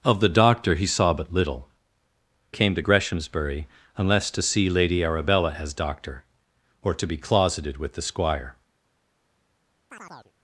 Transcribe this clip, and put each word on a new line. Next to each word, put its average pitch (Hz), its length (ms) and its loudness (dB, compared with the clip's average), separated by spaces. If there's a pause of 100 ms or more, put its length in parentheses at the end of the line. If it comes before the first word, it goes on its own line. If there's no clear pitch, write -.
Of 113 160 4
the 104 100 4
doctor 110 440 4
he 85 140 0
saw 87 260 2
but 80 180 -6
little: 76 380 -4 (840)
came 98 240 2
to 82 60 -2
Greshamsbury 78 880 0 (280)
unless 98 360 0
to 98 100 -4
see 98 260 0
Lady 90 340 2
Arabella 80 560 0
as 76 140 -8
doctor, 73 540 -8 (560)
or 92 120 -2
to - 120 -6
be 82 100 -6
closeted 78 640 0
with 73 160 -8
the 85 80 -8
squire. - 560 -4 (1900)